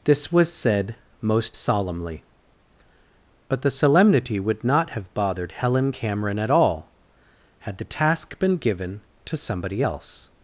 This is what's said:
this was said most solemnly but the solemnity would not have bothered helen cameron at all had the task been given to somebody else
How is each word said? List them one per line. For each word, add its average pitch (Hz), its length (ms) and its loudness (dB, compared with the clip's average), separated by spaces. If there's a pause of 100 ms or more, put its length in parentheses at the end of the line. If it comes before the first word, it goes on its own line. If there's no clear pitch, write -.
this - 280 2
was 170 200 4
said 104 440 0 (260)
most 110 360 0
solemnly 87 720 -2 (1200)
but 131 140 -2
the 139 80 2
solemnity 147 680 4
would 104 240 -2
not 147 280 0
have 98 220 -8
bothered 92 380 -2
helen 131 400 0
cameron 104 480 -4
at 110 140 -2
all 113 420 2 (680)
had 101 200 -10
the 101 60 -8
task - 540 -2
been 185 180 0
given 95 440 -4 (240)
to - 120 -6
somebody 95 460 -4
else - 500 -6 (120)